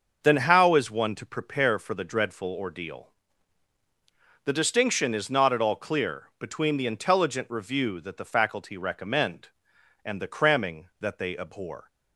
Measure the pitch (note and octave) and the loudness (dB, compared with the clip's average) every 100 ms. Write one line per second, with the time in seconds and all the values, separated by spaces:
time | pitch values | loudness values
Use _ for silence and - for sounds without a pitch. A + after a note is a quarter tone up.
0 | _ _ D3+ D3 C3 F3+ F3+ D#3 A#2 A2 | _ _ 4 4 6 6 8 4 2 -2
1 | A2 G2+ - - - - C3+ G#2 - G2 | -2 -2 -8 -10 -8 0 2 2 -4 -8
2 | F2+ A2+ G#2 - F#2 F#2 F#2+ E2 E2 B1+ | -4 -2 -2 -4 -8 -6 -8 -8 -12 -12
3 | - _ _ _ _ _ _ _ _ _ | -18 _ _ _ _ _ _ _ _ _
4 | _ _ _ _ - C#3 D3+ A#3 B3 - | _ _ _ _ -4 0 2 2 2 0
5 | C3+ G#2+ G2 C#3 C3+ B2 A2 - - D#3 | 0 -2 0 2 4 4 0 0 -4 -2
6 | G2+ C#2+ - _ A#2 - D#3 D3 B2 A2 | -2 -6 -16 _ -12 -2 -2 0 -4 -4
7 | - F#3+ F3 B2+ A#2 A#2 G2 C#3 B2 F2+ | 2 2 2 -2 -6 -8 -4 -2 -2 -4
8 | F2 - - A#2 A2 G#2 - F#2+ F#2 F2 | -10 -12 -2 0 0 -2 -12 -8 -6 -6
9 | G2 C#3 A2+ E2 - _ _ _ _ _ | -4 -2 -2 -6 -20 _ _ _ _ _
10 | - G2+ F#2 - D3+ C#3+ F#2+ D#2 F#2 _ | -10 -8 -10 0 4 4 0 -8 -20 _
11 | G#2 - F#2 F2+ E2 G2+ F2+ D2 - _ | -8 -4 -8 -6 -12 -10 -12 -12 -16 _
12 | _ | _